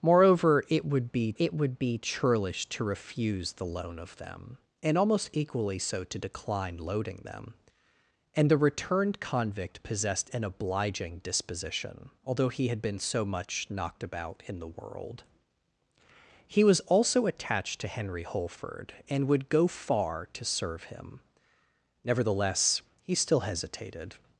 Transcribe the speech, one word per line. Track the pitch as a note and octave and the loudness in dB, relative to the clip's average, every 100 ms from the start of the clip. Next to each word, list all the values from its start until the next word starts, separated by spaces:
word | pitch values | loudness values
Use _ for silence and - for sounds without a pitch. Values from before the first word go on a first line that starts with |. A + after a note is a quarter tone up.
Moreover, | E3 F3 F#3+ F3+ E3 C#3+ - | 8 8 8 8 6 4 4
it | D#3+ | 0
would | D#3+ C#3 A#2+ | 2 0 2
be | B2+ A2 - | 0 0 0
it | E3+ | -2
would | D#3+ C#3+ B2+ | 2 -2 0
be | B2+ A#2 | -2 -2
churlish | - - C3+ A2+ F#2+ - - | -4 0 4 4 2 -4 -8
to | - | -4
refuse | A2 G2 - - A2 G2 E2+ | -2 -4 -6 -2 0 0 -4
the | - F2+ | -6 -6
loan | E2+ E2+ E2 | -4 -6 -10
of | E2+ - | -12 -14
them, | F2 F2+ F#2 B2+ _ _ | -14 -12 -14 -18 _ _
and | D#3+ D#3+ | 0 4
almost | G#3 G#3 - | 4 2 0
equally | D3+ D3 B2 G#2 F#2+ | -4 -2 -2 0 -2
so | - G2 | -4 -4
to | F2+ G2+ | -6 -8
decline | - - - G2+ F#2 E2+ | -8 -8 -4 -2 -2 -6
loading | E2 G#2+ G#2 - | -4 -2 -4 -8
them; | - - - - _ _ _ _ _ _ _ | -12 -14 -14 -18 _ _ _ _ _ _ _
and | - D3+ | 2 6
the | D3+ | 6
returned | D3 - - F#3 G3+ - | 4 2 -2 0 0 -2
convict | - B2+ A2+ G2+ F2+ - | -2 -2 -2 -4 -8 -10
possessed | - G#2+ G#2 F#2+ - | -6 -2 0 -2 -4
an | A#2+ | -4
obliging | G#2 - G2 F#2+ G#2 F#2+ F2 E2+ | -4 -4 -2 0 0 -2 -8 -8
disposition, | - F2 - E2+ E2 - - - - _ | -4 -4 -4 -8 -6 -6 -8 -12 -20 _
although | - B2+ C3 | -4 0 0
he | - B2 | 2 -2
had | A2+ | 0
been | A2 G2+ | -4 -4
so | - B2 | -2 -2
much | G2+ F#2 F2 - - | -2 -4 -6 -8 -6
knocked | G2 E2+ - | -6 -6 -6
about | - F2 E2 - - | -8 -8 -8 -10 -12
in | F#2 | -10
the | E2 | -10
world. | E2+ G#2+ G2 F#2 A#2+ - _ _ _ _ _ _ _ _ - - - | -10 -12 -10 -10 -12 -18 _ _ _ _ _ _ _ _ -20 -20 -20
He | _ G#3 | _ 6
was | G#3+ F#3 | 6 6
also | - F#3+ A#3+ B3+ G#3 | 4 4 4 2 0
attached | - - G#2+ - - | -4 -2 -2 -2 -8
to | - | -8
Henry | A#2+ G2+ F2 | -6 -6 -6
Holford, | E2 G2+ E2+ - G1+ G1+ - - - | -4 -4 -4 -8 -10 -10 -14 -18 -4
and | C#3 C3+ | 0 4
would | C#3+ C3+ | 2 4
go | D#3 F3 | 4 4
far | - - A#2 F2 D#2+ F2+ | 0 0 0 2 -4 -8
to | - | -8
serve | - - E2+ E2 - | -6 -4 -4 -6 -12
him. | - - C3 _ _ _ _ _ _ _ _ | -14 -14 -16 _ _ _ _ _ _ _ _
Nevertheless, | A#2+ B2 A2 G2 G2 F#2 - - _ _ | 0 2 2 2 2 2 2 0 _ _
he | - | -4
still | F3+ - C#3+ | -2 2 2
hesitated. | A2 F2 - - G2+ E2+ F2+ - _ | 2 -4 -6 -10 -12 -10 -12 -14 _